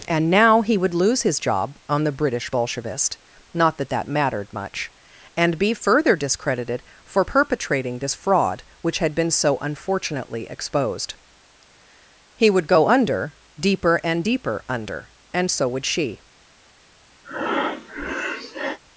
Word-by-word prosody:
And 160 Hz, -1 st, +1 dB
now 220 Hz, +4 st, +8 dB
he 225 Hz, -1 st, +2 dB
would 190 Hz, -1 st, 0 dB
lose 210 Hz, +9 st, +3 dB
his 150 Hz, -, +1 dB
job 140 Hz, -, -2 dB
on 145 Hz, +1 st, +1 dB
the 150 Hz, -, +1 dB
British 135 Hz, -4 st, -2 dB
Bolshevist 120 Hz, -1 st, -1 dB, 0.4 s
(not 165 Hz, -2 st, +3 dB
that 140 Hz, -, -5 dB
that -, -, -3 dB
mattered 135 Hz, -8 st, -2 dB
much), -, -, -7 dB, 0.4 s
and 170 Hz, -1 st, +2 dB
be 210 Hz, +3 st, +3 dB
further 290 Hz, +5 st, +4 dB
discredited, 125 Hz, -5 st, -2 dB, 0.2 s
for 190 Hz, -1 st, +1 dB
perpetrating 145 Hz, -, 0 dB
this 140 Hz, 0 st, -1 dB
fraud 195 Hz, -3 st, +1 dB, 0.2 s
which 165 Hz, +2 st, -1 dB
had 160 Hz, -4 st, 0 dB
been 165 Hz, 0 st, 0 dB
so 145 Hz, -3 st, +4 dB
unfortunately 145 Hz, -6 st, -4 dB
exposed. -, -, -3 dB, 1.2 s
He 220 Hz, -2 st, +6 dB
would 185 Hz, -5 st, +2 dB
go 155 Hz, +7 st, +6 dB
under, 235 Hz, -, +2 dB, 0.2 s
deeper 180 Hz, -2 st, +3 dB
and 165 Hz, 0 st, 0 dB
deeper 245 Hz, +7 st, -2 dB
under, 115 Hz, -5 st, -7 dB, 0.2 s
and 180 Hz, +1 st, 0 dB
so 130 Hz, -, +1 dB
would 130 Hz, +2 st, -5 dB
she. -, -, -1 dB
165 Hz, 135 wpm, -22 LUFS, 140-195 Hz, 1.2 s, now